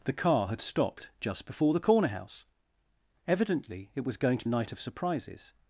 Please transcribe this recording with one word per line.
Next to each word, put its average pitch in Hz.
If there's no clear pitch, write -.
The 139
car 131
had 107
stopped -
just -
before 156
the 170
corner 214
house! 95
Evidently 170
it 127
was 123
going 127
to -
a -
night 117
of 107
surprises. -